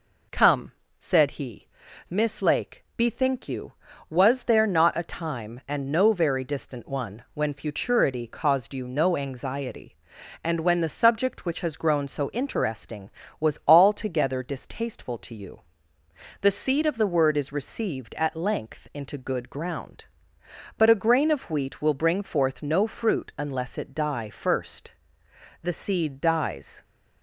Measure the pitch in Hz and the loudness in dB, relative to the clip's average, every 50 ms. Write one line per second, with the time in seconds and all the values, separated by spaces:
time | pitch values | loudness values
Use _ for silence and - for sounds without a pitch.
0 | _ _ _ _ _ _ - - 226 185 147 123 - 131 _ _ _ _ _ _ | _ _ _ _ _ _ 0 4 6 6 6 4 -2 -12 _ _ _ _ _ _
1 | - - - 165 151 139 - - 143 123 104 - _ _ _ _ - - - - | -4 2 4 4 4 4 0 -8 -8 -8 -8 -14 _ _ _ _ -20 -20 -20 -20
2 | - _ 170 196 226 220 - - 196 175 147 120 104 _ - - _ _ _ - | -12 _ -2 0 0 0 -2 0 2 2 2 2 0 _ -14 -20 _ _ _ 0
3 | 233 240 - - 254 262 262 254 - - 127 107 73 - _ _ _ - - - | 0 0 0 0 0 0 0 -4 -6 -6 -6 -6 -6 -10 _ _ _ -20 -20 -20
4 | - _ 156 165 190 220 262 - - - 226 220 220 214 180 165 165 170 - 165 | -16 _ 2 4 4 4 4 2 2 2 2 2 2 2 2 4 4 4 2 0
5 | 170 - - - 175 160 139 120 110 107 117 127 _ - 147 143 135 135 147 165 | -6 -6 -8 -6 -6 -4 -4 -4 -6 -8 -10 -12 _ -6 -4 -4 -2 -2 2 4
6 | 196 226 214 170 170 147 135 131 131 - 143 131 - - - 120 - 123 135 135 | 4 4 4 4 2 2 2 -2 -2 -4 -4 -4 -4 -6 -8 -10 -8 -6 -4 -4
7 | 120 101 98 - - _ _ 147 151 147 139 - - 151 139 - - - 247 233 | -4 -6 -8 -14 -16 _ _ -2 -2 -2 -2 -4 -6 -6 -4 -4 -2 0 2 2
8 | 175 139 127 120 120 - - - - 151 139 135 123 - 139 131 127 127 127 139 | 2 2 0 -4 -8 -8 -10 -2 2 2 2 2 -2 -6 -6 -6 -6 -4 0 2
9 | 160 185 175 143 139 135 131 123 - 135 135 143 143 123 110 - 58 - _ _ | 2 2 2 0 -2 -4 -6 -6 -6 -4 -4 -4 -6 -6 -8 -10 -14 -16 _ _
10 | _ _ - - - - - - - 165 170 165 160 175 175 175 165 156 - - | _ _ -20 -20 -20 -20 -20 -8 -4 -2 -2 2 2 2 2 2 2 0 0 4
11 | - 226 226 - - - - - - 180 165 - - 165 156 - - 160 151 143 | 4 4 4 4 -4 -4 -4 -4 -6 -4 -4 -2 -4 -4 -4 0 0 2 2 2
12 | 143 135 - - 143 - - 240 277 277 - 180 131 110 113 - - - 110 104 | 0 -4 -2 -4 -4 -2 -2 -4 -4 -2 -2 -2 0 0 -2 -4 -6 -6 -8 -10
13 | 95 92 _ - - - - _ 156 156 147 - _ - 156 170 185 208 208 - | -10 -14 _ -20 -20 -20 -8 _ 0 0 0 2 _ 8 8 10 8 6 4 0
14 | - 202 156 160 143 131 131 127 127 - 139 131 - _ - - 226 233 - - | -4 -2 0 0 0 0 -2 -4 -4 -4 -6 -6 -6 _ -6 -6 -4 -4 -4 -8
15 | - - 120 110 - - 117 104 98 85 57 - _ _ _ _ _ _ _ _ | -6 -8 -8 -6 -8 -10 -10 -10 -10 -12 -12 -16 _ _ _ _ _ _ _ _
16 | _ _ _ - - - - _ - 202 190 - - - 262 285 302 311 269 226 | _ _ _ -20 -20 -20 -14 _ 0 2 2 2 -2 0 0 0 0 0 0 0
17 | 214 190 175 170 160 156 147 147 135 - 143 143 - - - - 226 196 143 131 | -2 0 2 4 4 4 2 0 -2 -2 -4 -4 -4 -2 -2 -2 -2 -4 -4 -6
18 | 117 - - - 156 156 - 160 170 202 214 143 110 - - - - - - 147 | -8 -10 -6 -4 -4 -4 -2 -2 -2 -2 -2 -2 -4 -10 -16 -20 -20 -14 -10 -10
19 | 139 - - 135 127 - 131 127 123 - - 139 165 180 165 127 78 50 50 - | -8 -8 -8 -8 -6 -4 -4 -4 -6 -8 -8 -6 -6 -6 -6 -6 -8 -12 -16 -20
20 | - _ _ _ _ _ _ _ _ - - - - - - _ 220 220 226 196 | -20 _ _ _ _ _ _ _ _ -20 -20 -20 -20 -20 0 _ 6 6 6 4
21 | - 220 240 262 302 311 311 262 - - 165 147 135 135 - - 151 151 143 135 | 6 2 4 4 4 2 2 0 -2 -2 -2 -2 -2 -2 -6 0 0 0 2 4
22 | 160 165 175 196 196 - - 151 135 131 - - - 143 156 185 214 214 - - | 2 2 2 0 -4 -2 0 2 2 2 0 -4 -4 0 0 0 0 0 -4 -2
23 | - 147 139 123 - - _ - 147 147 135 127 127 - - 147 135 - 131 160 | 0 0 0 0 -2 -8 _ -8 -6 -4 -4 -4 -4 -4 -4 -6 -6 -6 -4 -2
24 | 151 151 139 120 113 104 - - - 180 170 110 - - - - _ - _ _ | -2 -2 -2 -4 -6 -8 -12 -4 -2 0 0 0 -2 -4 -6 -6 _ -12 _ _
25 | _ _ _ _ _ _ _ - - - - _ - 175 175 - - - 196 180 | _ _ _ _ _ _ _ -20 -20 -20 -20 _ -6 -4 -2 -2 0 0 0 0
26 | 165 147 135 139 - 165 165 160 131 104 76 69 71 - - - _ _ _ _ | 0 -2 -4 0 0 0 2 2 -2 -4 -4 -6 -4 -4 -4 -6 _ _ _ _
27 | _ _ _ _ | _ _ _ _